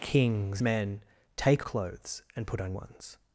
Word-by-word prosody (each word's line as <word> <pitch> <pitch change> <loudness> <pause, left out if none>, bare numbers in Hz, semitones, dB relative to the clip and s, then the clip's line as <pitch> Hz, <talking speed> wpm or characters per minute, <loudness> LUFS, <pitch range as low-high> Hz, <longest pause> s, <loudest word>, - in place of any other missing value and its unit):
Kings 110 -7 +3
men 105 -3 +1 0.3
take 140 +1 +5
clothes 90 -4 -5
and - - -4
put - - -4
on 95 0 -4
ones. 100 - -12
105 Hz, 145 wpm, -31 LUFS, 100-120 Hz, 0.3 s, take